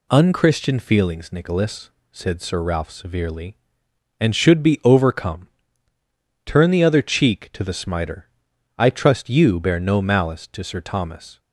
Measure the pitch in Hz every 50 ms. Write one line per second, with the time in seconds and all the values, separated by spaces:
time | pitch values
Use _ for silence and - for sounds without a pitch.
0 | _ _ 135 139 165 180 180 - - 160 147 - - - 135 123 - - 117 104
1 | 95 87 82 82 82 - - 87 87 - 87 92 104 104 - - - _ _ _
2 | _ _ _ - - 95 87 82 - - - 87 82 87 85 80 80 - - -
3 | - 87 85 90 85 82 80 80 82 95 110 _ _ _ _ _ _ _ _ _
4 | _ _ _ _ 113 113 104 - - 160 170 160 147 160 147 - - 123 131 131
5 | 131 131 - - - 92 82 82 90 _ _ _ _ _ _ _ _ _ _ _
6 | _ _ _ _ _ _ _ _ _ - - 143 160 175 185 180 165 165 151 151
7 | - - - - 139 127 101 - - - - - 101 95 90 - - 98 87 85
8 | 85 82 - 98 - _ _ _ _ _ _ _ _ _ _ - 113 127 - -
9 | - 147 127 - - - 117 151 170 123 90 85 85 95 87 85 90 95 101 101
10 | 95 98 101 98 87 82 82 - - _ - - 92 - - 92 85 - - 98
11 | 90 82 - - - - - _ _ _